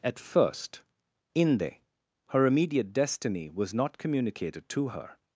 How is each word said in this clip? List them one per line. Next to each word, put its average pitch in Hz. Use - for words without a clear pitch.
At 123
first, -
inde, 131
her 135
immediate 135
destiny 98
was 92
not 127
communicated 120
to 139
her. 92